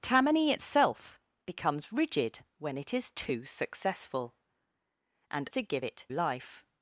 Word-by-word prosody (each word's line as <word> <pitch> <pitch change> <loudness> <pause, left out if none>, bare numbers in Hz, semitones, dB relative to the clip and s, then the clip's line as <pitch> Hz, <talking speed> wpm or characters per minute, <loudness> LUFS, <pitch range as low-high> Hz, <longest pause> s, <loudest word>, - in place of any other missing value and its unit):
Tammany 295 +4 +6
itself 285 +1 +4 0.3
becomes 150 -1 -3
rigid 300 - +1 0.2
when 145 -3 -5
it 140 - -6
is 250 0 +1
too 120 0 -2
successful, 130 -8 -3 0.9
and 145 -1 -4
to 260 - +1
give 135 - -3
it - - -6
life. 130 -3 -3
170 Hz, 125 wpm, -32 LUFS, -, 0.9 s, Tammany